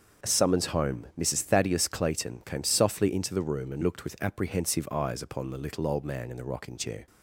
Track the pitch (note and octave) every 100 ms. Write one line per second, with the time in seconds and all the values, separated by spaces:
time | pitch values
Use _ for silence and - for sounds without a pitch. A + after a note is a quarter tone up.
0 | _ _ - - F#2 F2+ - E2 C#2+ B1
1 | - - E2+ D2 - G2+ F#2+ F2 - -
2 | E2 D#2 - A#1+ - C#2+ D2 - G#2+ -
3 | G2+ G2 F#2 F#2+ D#2 C#2+ C2 C#2 F2 -
4 | - - G2 - F#2 F2+ E2 - D2+ D2+
5 | C#2 A#1+ - C2 C2 C2 D2 - D#2 D2
6 | C#2+ C2 A#1+ B1 B1+ A#1+ - B1 B1 G#1
7 | - -